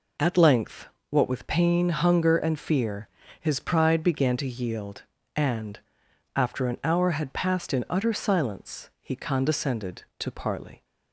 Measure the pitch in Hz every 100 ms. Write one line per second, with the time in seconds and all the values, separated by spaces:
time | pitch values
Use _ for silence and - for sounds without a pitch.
0 | _ - 160 180 165 123 - - - _
1 | _ 147 123 127 - 160 170 175 175 147
2 | 175 175 160 165 160 156 - 147 113 101
3 | - _ - - 160 139 - 165 160 165
4 | 170 151 131 123 139 120 120 113 101 101
5 | - _ _ - 143 113 107 101 _ _
6 | _ _ _ - 127 - 123 120 151 170
7 | 180 147 143 - 185 180 - 127 - 180
8 | 226 208 - 185 127 98 - - - _
9 | - 131 - 131 135 160 147 117 98 -
10 | - _ - - 110 92 - - _ _
11 | _